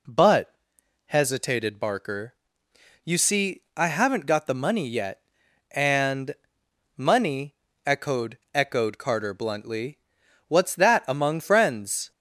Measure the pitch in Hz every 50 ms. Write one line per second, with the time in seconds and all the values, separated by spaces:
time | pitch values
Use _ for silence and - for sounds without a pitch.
0 | _ - 117 131 170 208 190 120 82 _ _ _ _ _ _ _ _ _ _ _
1 | _ _ - 151 147 127 131 127 - - 127 117 110 107 104 101 110 107 101 98
2 | _ - 104 101 107 123 _ _ _ _ _ _ _ _ _ _ _ _ _ _
3 | _ 165 170 165 - - 202 202 196 190 - - _ _ _ - 165 170 143 165
4 | 240 269 269 202 139 139 156 151 - - 131 127 135 175 226 214 147 120 117 113
5 | 101 95 - _ _ _ _ _ _ _ _ _ _ _ - 143 143 143 139 139
6 | 139 135 135 135 135 135 143 _ _ _ _ _ _ _ _ _ _ _ _ -
7 | 131 147 208 254 233 160 139 135 139 147 _ _ _ _ _ _ _ 143 143 -
8 | - 151 135 123 117 113 120 _ _ _ - 143 139 - - 123 113 110 104 _
9 | - 135 117 110 104 104 98 - 117 110 104 104 107 113 113 110 117 139 151 _
10 | _ _ _ _ _ _ _ _ _ _ 151 175 185 - - 165 185 220 240 202
11 | - - 131 143 147 147 156 165 - - 196 220 220 170 123 107 101 98 - -
12 | - - _ _